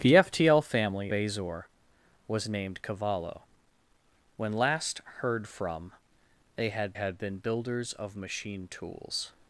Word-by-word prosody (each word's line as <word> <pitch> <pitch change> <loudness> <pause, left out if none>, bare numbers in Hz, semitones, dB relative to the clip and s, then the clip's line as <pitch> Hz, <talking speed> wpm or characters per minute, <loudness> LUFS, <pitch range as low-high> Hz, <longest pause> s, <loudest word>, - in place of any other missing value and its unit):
The 130 +7 +11
F 190 - +9
T 165 -2 +6
L 150 -1 +9
family 105 -6 0
Azor 100 -5 -2 0.6
was 110 0 -1
named 100 -3 -4
Cavallo; 100 -5 -3 0.9
when 110 -1 -2
last 135 +8 +2 0.2
heard 115 -4 -1
from, 85 -1 -6 0.6
they 115 -1 0
had 105 -3 -3
had 95 -3 -4
been 100 -1 -5
builders 120 +3 -2
of 105 -1 -9
machine 95 -1 -6
tools. - - -6
105 Hz, 135 wpm, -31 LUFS, 95-115 Hz, 0.9 s, The